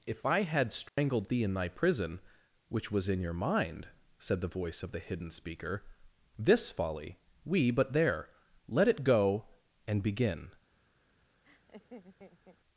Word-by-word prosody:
"If - - -7
I 200 - +4
had 145 - +1
strangled 130 -8 -1
thee 125 -2 +1
in 100 -3 0
thy 95 -2 -1
prison, 90 - 0 0.5
which - - -4
was 100 -1 +1
in 95 -1 0
your 85 -1 -4
mind," 85 - -1 0.3
said 95 - -1
the 95 - -2
voice 85 -1 -4
of - - -8
the - - -6
hidden 85 -1 -8
speaker, 85 0 -7 0.5
"this - - +5
folly - - -5 0.2
we 150 -7 +3
but 135 +2 +2
there. 165 +2 +2 0.4
Let - - +4
it 150 - +3
go, 105 -5 +4 0.4
and 105 -1 0
begin." 110 +2 -1
105 Hz, 140 wpm, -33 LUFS, 90-135 Hz, 0.5 s, this